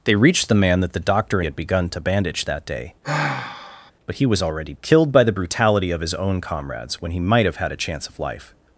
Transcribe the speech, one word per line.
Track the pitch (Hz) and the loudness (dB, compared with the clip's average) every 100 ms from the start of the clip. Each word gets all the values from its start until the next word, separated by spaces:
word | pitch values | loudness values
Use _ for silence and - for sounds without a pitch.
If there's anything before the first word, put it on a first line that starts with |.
They | - | 4
reached | 104 135 180 - | 6 6 4 2
the | |
man | 104 95 90 | 4 4 4
that | 90 | 0
the | 92 | -2
doctor | 85 101 - 98 | 0 0 0 -2
had | 80 | -2
begun | 71 82 92 87 | -6 -2 -2 -2
to | 87 | -4
bandage | 87 98 87 - - | -2 0 -2 -4 -6
that | 73 - | -8 -8
day, | 65 71 _ - 151 147 131 117 - - - - _ - | -10 -10 _ -6 -4 -4 -6 -12 -16 -20 -20 -20 _ -12
but | |
he | - | -2
was | 135 98 | 0 2
already | 85 78 78 71 | 0 -4 -10 -12
killed | - 160 156 | 2 4 6
by | 131 | 4
the | 113 | 4
brutality | 98 87 - 110 104 92 | 2 -4 2 4 4 0
of | 82 | -2
his | 82 | -4
own | 82 98 92 | -4 -2 -2
comrades | - 80 69 58 62 - | -4 -8 -6 -10 -10 -10
when | 85 | -6
he | 87 | -4
might | 87 117 | 2 2
have | 98 - | 2 -2
had | 80 | -8
a | 73 | -6
chance | - 76 - | -8 -8 -12
of | - | -8
life. | 73 53 - _ _ | -8 -8 -16 _ _